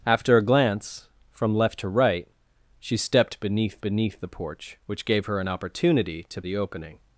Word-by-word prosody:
After 115 +1 +5
a 115 - +6
glance 120 -4 +2 0.3
from 110 - -1
left 110 +1 +1
to 95 - -5
right, 110 -4 +2 0.5
she - - -3
stepped - - +2
beneath 105 0 -2
beneath 105 -1 -2
the - - -7
porch, - - -11
which 105 - -7
gave 105 -3 +1
her 100 -2 -2
an 95 - -4
opportunity 90 - 0
to 100 - -9
the 90 +2 -6
opening. 80 -6 -6
105 Hz, 175 wpm, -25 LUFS, 95-115 Hz, 0.5 s, a